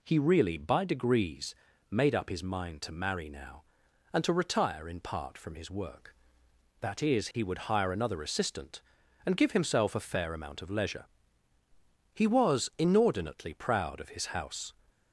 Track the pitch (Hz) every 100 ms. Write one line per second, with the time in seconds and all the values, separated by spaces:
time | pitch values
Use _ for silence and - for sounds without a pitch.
0 | - 160 143 180 98 80 73 143 190 139
1 | 120 123 90 69 - - _ _ _ 104
2 | 147 113 - 90 92 92 87 76 - 80
3 | 95 92 76 71 69 76 _ _ _ _
4 | _ 170 160 175 175 - 147 78 82 87
5 | - 90 67 - - 80 80 95 85 -
6 | - _ _ _ _ _ _ _ 101 104
7 | 151 117 - 120 95 92 - 107 95 92
8 | 117 85 76 - 190 - 69 - _ _
9 | _ _ - 185 294 196 160 127 104 110
10 | - 95 82 82 76 71 - 104 95 -
11 | - _ _ _ _ _ _ - _ _
12 | _ - 214 254 220 135 - - 165 202
13 | 226 113 78 - 82 76 - 110 80 71
14 | 73 - - 87 71 - - _ _ _
15 | _